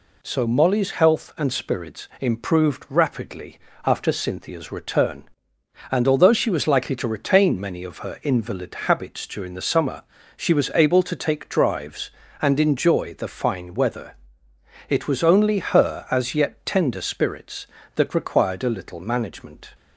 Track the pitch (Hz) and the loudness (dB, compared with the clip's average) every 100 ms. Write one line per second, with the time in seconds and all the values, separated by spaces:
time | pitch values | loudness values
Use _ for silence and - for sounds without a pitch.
0 | _ _ - - 117 123 170 214 196 - | _ _ -6 -2 0 4 4 2 -2 4
1 | 160 160 - - 143 - - 104 82 - | 4 4 -4 -4 -2 -2 -4 -4 -4 -12
2 | - - 131 113 - 160 156 131 - 143 | -20 -4 -2 -2 2 2 2 0 -2 0
3 | 160 - 101 80 76 - - - - 123 | 0 -2 -12 -12 -14 -16 -20 -6 -2 0
4 | - - - 92 - 87 - 90 - - | 0 -2 -4 -6 -10 -12 -10 -10 -2 0
5 | 110 71 - _ _ _ _ - - 127 | 0 -2 -16 _ _ _ _ -20 -4 0
6 | 123 135 185 240 233 170 156 139 - 131 | 2 6 6 4 0 -2 2 0 0 -6
7 | 117 110 - 190 196 98 98 90 90 - | -4 -6 2 4 4 2 -4 -8 -10 -10
8 | 101 - 151 123 107 95 87 - - 160 | -12 -6 0 0 0 -6 -8 -8 -2 -2
9 | 92 - - - 92 90 - 165 139 76 | -2 -12 -10 -8 -8 -6 -2 0 0 -6
10 | _ _ - - - 147 131 - 151 180 | _ _ -20 -8 0 0 2 2 4 4
11 | 175 156 - 156 - - 120 80 73 - | 2 -4 -4 -4 -2 0 0 0 -8 -12
12 | - _ - - 147 139 156 135 170 139 | -16 _ -20 -2 0 2 2 2 2 2
13 | 85 - - - 127 92 90 95 135 - | -2 -8 -10 -2 -2 -2 -8 -2 -2 -2
14 | 67 - - _ _ _ _ - - 135 | -16 -20 -20 _ _ _ _ -20 -4 -2
15 | - 135 165 196 214 208 - 175 90 80 | 0 2 4 4 4 -2 2 4 4 -2
16 | - 131 120 147 143 _ - 196 156 95 | -2 -2 -2 -2 -2 _ -4 0 0 -2
17 | - - 139 73 - - - - - - | -8 -2 -4 -4 -14 -16 -16 -20 -8 -2
18 | 139 165 - 139 98 95 127 104 - 85 | 0 -2 0 2 2 0 -4 -4 -8 -10
19 | 95 123 104 - 76 76 - _ _ | -4 -4 -4 -10 -18 -18 -20 _ _